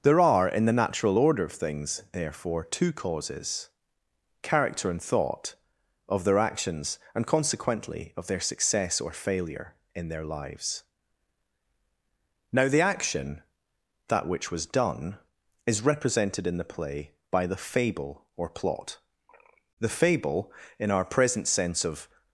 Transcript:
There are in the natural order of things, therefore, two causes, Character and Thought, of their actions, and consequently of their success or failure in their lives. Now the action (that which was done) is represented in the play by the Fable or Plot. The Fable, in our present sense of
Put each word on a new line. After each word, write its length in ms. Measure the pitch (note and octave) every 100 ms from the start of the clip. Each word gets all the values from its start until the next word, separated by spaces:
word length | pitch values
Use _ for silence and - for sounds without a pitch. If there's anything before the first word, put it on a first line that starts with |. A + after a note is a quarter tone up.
There 160 | C#3+ E3
are 300 | E3+ G2+ F#2
in 160 | G#2+
the 80 | A2+
natural 460 | A#2+ A2+ - A2 G2
order 260 | D3+ B2+
of 80 | D#2+
things, 520 | - E2+ D2 D2 - -
therefore, 500 | F2+ D#2 - F2 E2
two 300 | D#2+ - F3
causes, 720 | D3 F2+ D#2+ C#2+ C2+ - - - _ _ _ _ _ _ _
Character 480 | - D#3 B2+ - G2
and 120 | F2
Thought, 540 | - A#2+ C#2+ - - - _ _ _ _ -
of 160 | G2
their 140 | F#2 G2
actions, 640 | A2 - - D#2 D2 - -
and 140 | A#2 A#2
consequently 880 | D#3+ D3 - - A2+ - D#2+ E2
of 120 | - F2
their 120 | F#2
success 600 | - - - G#2+ F2+ -
or 100 | D#2+
failure 640 | - - F#2+ E2+ C#2 - _ _
in 140 | F2 E2
their 160 | D#2+
lives. 600 | D#2 D2+ C#2 - - - _ _ _ _ _ _ _ _ _ _ _ _ _ _ _ _ _
Now 160 | B2+ C3+
the 120 | D3
action 600 | F#3 F#3+ - - C#2 D2 _ _ _ _ _ _ -
(that 200 | G#2+ E2
which 220 | F2 -
was 160 | E2+
done) 540 | D#2+ C3 A2+ B1 D#2+ G#2 _ _ _ _ -
is 140 | G#2
represented 640 | B2+ D3 B2+ A#2 G2 - F2+
in 100 | F2
the 60 |
play 480 | - - D2+ C#2+ D2 _ _
by 160 | F#2
the 120 | F2+ F#2+
Fable 680 | - B2+ A#2+ D#2 C#2+ C#2+ _ -
or 120 | E2+
Plot. 500 | - F2+ - - - _ _ _ - _ _ _ _
The 100 | A2+
Fable, 640 | - E3+ E3+ C#2+ D#2 A2 - - _
in 120 | G#2
our 140 | G2
present 420 | F#2 - B2+ A2 -
sense 360 | - F2 E2+
of 240 | E2+ D2+ - _ _